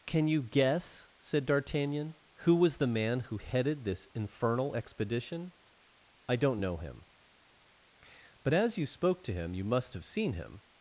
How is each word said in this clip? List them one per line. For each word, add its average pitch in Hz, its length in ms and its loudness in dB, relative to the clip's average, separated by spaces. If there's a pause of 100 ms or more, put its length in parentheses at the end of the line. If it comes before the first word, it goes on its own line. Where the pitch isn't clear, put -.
"Can 160 220 2
you 156 160 2
guess," 135 720 0
said 147 280 -2
D'Artagnan, 147 680 0 (200)
"who 170 200 6
was 170 220 4
the 139 100 2
man 117 340 2
who 110 160 -6
headed 127 480 -2
this 98 220 -4
infernal 120 680 -2
expedition?" 120 800 -4 (720)
"I 123 100 2
don't 120 260 2
know 92 160 0
him." 69 280 -10 (1400)
"But 135 100 2
as 214 240 2
you 156 100 -2
spoke 180 380 0
to 101 80 -4
him 87 220 -4
you 95 100 -2
must 120 280 0
have 87 120 -10
seen 196 300 -2
him." 76 260 -10 (200)